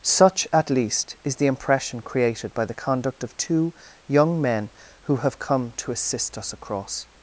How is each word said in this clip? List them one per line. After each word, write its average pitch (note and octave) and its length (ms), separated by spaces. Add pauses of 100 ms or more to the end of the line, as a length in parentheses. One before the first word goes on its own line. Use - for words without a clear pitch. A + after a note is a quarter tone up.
Such, - 520
at D#3 180
least, B2 540
is C#3 100
the C#3+ 120
impression C3 520
created A#2 560
by A#2 100
the G#2+ 100
conduct C3 500
of - 120
two E3 360 (340)
young D#3 340
men A2+ 300 (320)
who C#3 140
have C3 220
come B2+ 380
to - 140
assist - 480
us - 140
across. - 560 (140)